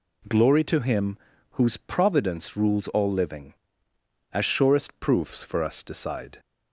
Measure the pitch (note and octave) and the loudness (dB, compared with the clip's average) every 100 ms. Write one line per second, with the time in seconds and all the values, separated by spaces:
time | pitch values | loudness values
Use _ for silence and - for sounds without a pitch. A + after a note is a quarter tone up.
0 | _ _ G#2 G#2+ B2 D3 D3+ D#3 B2 G#2+ | _ _ 0 4 6 4 2 0 2 0
1 | G2+ G2 _ _ _ - A#2+ - - - | 0 -6 _ _ _ 0 0 0 -6 0
2 | G3 E3 G2 E2+ - G#2 G#2+ G#2 - G#2+ | 2 2 0 -6 -8 -2 0 0 -2 -2
3 | G2+ F#2+ F2 D2+ C#2+ _ _ _ _ _ | 0 0 -2 -6 -14 _ _ _ _ _
4 | _ _ _ G2 - - C3+ C#3+ - _ | _ _ _ -4 -2 2 2 2 -2 _
5 | - G#2+ D#2 - - F2 D2+ - - - | 0 0 0 -10 -6 -4 -4 -6 -10 -8
6 | D#2+ C#2 B1+ - _ _ _ | -8 -8 -12 -20 _ _ _